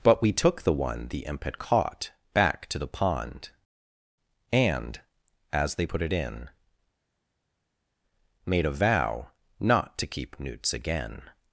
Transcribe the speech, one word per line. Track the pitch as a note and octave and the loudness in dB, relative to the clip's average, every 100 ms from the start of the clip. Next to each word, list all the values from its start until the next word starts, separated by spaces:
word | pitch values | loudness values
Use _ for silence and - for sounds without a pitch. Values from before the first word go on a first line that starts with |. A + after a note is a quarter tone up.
But | A#2 A2+ | 6 6
we | A2 | 4
took | F#2+ F3 F3 | 4 2 2
the | - | 0
one | C#2+ C2 A#1 A#1+ | 0 -2 -4 -6
the | C#2+ | -8
Imp | - C#2+ | -6 -6
had | D#2 - | -8 -8
caught | - A#2 - - - _ _ | 0 2 2 -6 -14 _ _
back | G#2 F#2 - - | 2 2 0 -8
to | F2+ | -8
the | C#2 | -6
pond, | - G2 C#2+ A#1 - - _ _ _ _ _ _ _ _ _ _ | -2 0 0 -6 -12 -18 _ _ _ _ _ _ _ _ _ _
and, | B2 A#2 C2+ A1+ A#1+ _ _ _ _ _ | 2 2 0 -4 -12 _ _ _ _ _
as | D2 D2 | -2 0
they | - | -2
put | E2+ E2 | -2 -2
it | E2 | -2
in, | F2 B1+ A1 - _ _ _ _ _ _ _ _ _ _ _ _ _ _ _ _ _ _ _ - | -2 -4 -8 -14 _ _ _ _ _ _ _ _ _ _ _ _ _ _ _ _ _ _ _ 0
made | F2+ D2+ | 2 2
a | |
vow | C#2+ G#2 G#2 A1 A1+ - _ _ _ | 2 2 2 0 -4 -10 _ _ _
not | A2 A#2 - - | 2 2 2 -8
to | D2+ | -8
keep | - C2 - | -6 -10 -10
newts | C#2 A1+ - | -10 -6 -6
again. | A#1 C#2+ D#2+ A1 - - _ _ | -6 -4 -4 -4 -12 -18 _ _